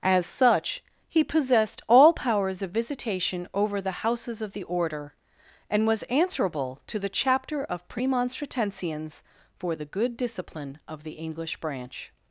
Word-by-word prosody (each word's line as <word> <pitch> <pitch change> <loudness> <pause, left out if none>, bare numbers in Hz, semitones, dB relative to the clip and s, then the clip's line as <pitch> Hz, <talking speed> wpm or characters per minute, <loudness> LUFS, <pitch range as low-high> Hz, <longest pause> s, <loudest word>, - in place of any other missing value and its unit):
As 185 -1 +4
such 260 - +3 0.2
he 320 -2 +3
possessed 255 -9 +2
all 270 +8 +10
powers 200 - -1
of 190 -3 -4
visitation 205 -6 -2
over 205 0 0
the 190 0 -2
houses 230 +3 -3
of 210 -2 -5
the 200 - -6
Order, 160 -5 -3 0.6
and 210 +1 +2
was 220 -1 +1
answerable 185 - 0
to 215 - -3
the 200 0 -3
Chapter 265 - +1
of 180 -10 -6
Premonstratensians 230 - -3 0.3
for 175 -2 -4
the 150 - -8
good 230 +10 -2
discipline 165 - -6
of 155 -1 -11
the 155 -1 -9
English 160 +1 -6
branch. 130 -5 -7
200 Hz, 145 wpm, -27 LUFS, 165-245 Hz, 0.6 s, all